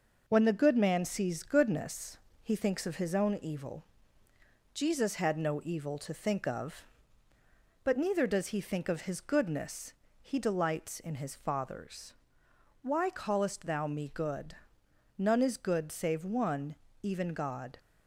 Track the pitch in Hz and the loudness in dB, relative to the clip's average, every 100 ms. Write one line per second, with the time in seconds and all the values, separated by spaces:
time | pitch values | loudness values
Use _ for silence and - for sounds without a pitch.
0 | _ _ _ 220 220 202 294 240 202 180 | _ _ _ 6 6 6 6 6 4 4
1 | 175 - 185 165 - 285 254 151 - - | 0 0 -2 -2 2 4 4 2 -2 -8
2 | - - - - - 214 208 185 185 156 | -12 -16 -20 -14 -2 0 0 0 -6 -4
3 | 170 196 208 202 160 147 135 156 - _ | 0 2 2 0 -4 -6 -8 -12 -16 _
4 | - _ _ _ - _ _ - 294 302 | -20 _ _ _ -20 _ _ -2 0 2
5 | 214 - 170 156 156 147 - 170 143 143 | 0 2 2 2 0 0 -2 -4 -4 -6
6 | - 151 214 202 - 117 131 - - _ | -8 -4 -2 0 -2 -4 -6 -10 -20 _
7 | _ _ _ _ _ _ _ _ - 254 | _ _ _ _ _ _ _ _ 0 2
8 | 349 359 240 - 175 208 - 185 170 165 | 2 2 2 2 0 -4 -2 -4 -2 -2
9 | - 175 - 294 196 143 - - - - | -4 -8 0 0 2 -2 -6 -12 -14 -18
10 | _ _ - 269 214 185 165 160 - - | _ _ -6 -2 0 2 0 0 -6 -10
11 | 165 139 165 - - 139 131 - - - | -8 -6 -8 -6 -4 -2 -4 -10 -12 -16
12 | - - _ _ _ _ _ _ 254 302 | -16 -20 _ _ _ _ _ _ -2 0
13 | 370 - - 202 202 - 160 151 151 147 | 0 -2 0 0 0 -2 -4 -2 -2 -4
14 | 143 - 156 139 156 - - _ _ _ | -6 -4 -4 -4 -10 -16 -20 _ _ _
15 | _ - 196 233 262 220 - 170 156 - | _ 0 4 6 4 2 0 0 0 -4
16 | 170 160 185 233 208 143 143 156 - - | -2 0 -2 0 0 0 -4 -10 -20 -8
17 | 202 185 175 160 143 127 127 - _ _ | -6 -2 -2 -2 -4 -6 -10 -14 _ _